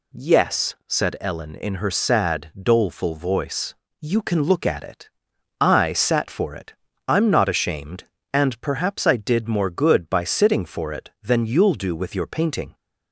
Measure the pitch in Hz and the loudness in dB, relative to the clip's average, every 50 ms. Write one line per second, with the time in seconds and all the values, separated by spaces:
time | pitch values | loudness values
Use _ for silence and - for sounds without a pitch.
0 | _ _ - 135 131 156 170 127 90 - - - - - - _ _ _ - - | _ _ -16 -12 2 4 4 4 4 2 -2 -6 -6 -6 -8 _ _ _ -4 -2
1 | 107 90 - - - 95 87 82 78 76 78 - - 104 98 87 104 98 - - | -2 -2 -2 -4 -6 -6 -6 -6 -8 -10 -10 -8 -6 -6 -6 -4 -4 -4 -2 -2
2 | - - 123 110 98 85 80 78 - 82 _ 98 92 120 117 117 107 87 - - | 0 2 2 2 2 0 -2 -4 -6 -12 _ -4 2 2 4 4 4 0 -2 -4
3 | 95 85 80 78 80 90 98 90 76 76 - - - - - _ _ _ _ _ | -4 -4 -4 -4 -2 -2 0 0 -2 -4 -6 -8 -8 -10 -12 _ _ _ _ _
4 | - 151 180 220 208 - 180 165 143 156 185 175 - 90 76 - - 50 - _ | -6 -2 -2 -2 0 0 0 0 2 2 2 2 2 -4 -4 -4 -10 -14 -16 _
5 | - - _ _ _ _ _ _ _ _ _ _ 143 175 185 123 87 80 78 - | -20 -20 _ _ _ _ _ _ _ _ _ _ 2 4 4 4 4 2 0 -2
6 | - - 165 151 - - - - 90 73 73 - - - - _ _ _ _ _ | 0 0 0 0 -2 -4 -4 -4 -4 -4 -4 -14 -14 -16 -20 _ _ _ _ _
7 | _ - 143 190 226 220 180 127 98 95 90 - - 98 82 73 69 73 87 - | _ 0 2 2 4 4 4 4 4 4 0 -2 -2 -2 -4 -6 -8 -10 -12 -12
8 | - _ _ _ _ _ - 143 143 135 120 _ - 147 139 127 170 196 - - | -14 _ _ _ _ _ 0 0 2 0 -2 _ -4 -4 -4 -2 -2 -4 -4 0
9 | - 180 139 110 101 - 120 117 113 107 113 104 98 92 85 - 139 160 147 104 | 0 2 2 2 2 0 0 0 0 0 0 0 0 0 0 0 2 4 4 2
10 | 87 _ 95 87 87 - - - 202 220 208 120 90 - - 92 80 78 76 67 | 2 _ 0 0 0 0 0 2 2 4 4 0 -2 -4 -6 -6 -4 -4 -6 -8
11 | _ - _ _ - 101 123 117 117 110 117 156 208 208 143 98 98 92 85 80 | _ -14 _ _ -2 0 0 2 2 0 2 4 4 4 2 0 -2 -2 -2 -2
12 | 90 87 - 95 82 - - - 165 160 - - 80 - - _ _ _ _ _ | -4 -4 -2 -4 -4 -2 -2 -2 -2 -2 -2 -6 -8 -8 -12 _ _ _ _ _
13 | _ _ | _ _